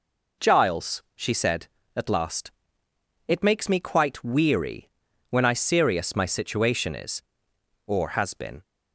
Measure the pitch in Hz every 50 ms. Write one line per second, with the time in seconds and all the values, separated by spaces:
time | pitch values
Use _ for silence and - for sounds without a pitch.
0 | _ _ _ _ _ _ _ _ - 220 196 151 117 95 85 82 - - - -
1 | _ _ _ - - - 117 - - 90 85 82 - _ _ _ _ _ _ 117
2 | - - 104 85 82 78 - - - - _ _ _ _ _ _ _ _ _ _
3 | _ _ _ _ _ - 170 - - 208 214 214 - - 190 180 - - - 165
4 | 151 143 - - - 120 120 147 165 156 127 90 73 62 57 55 - _ _ _
5 | _ _ _ _ _ _ - 127 127 120 120 - - - 170 170 160 123 92 82
6 | 82 - - 104 95 92 - - - - - 104 113 120 117 - - 90 73 57
7 | - - - - _ _ _ _ _ _ _ _ _ _ _ _ _ - 104 95
8 | 82 - - 113 104 - - _ 60 53 60 71 _ _ _ _ _ _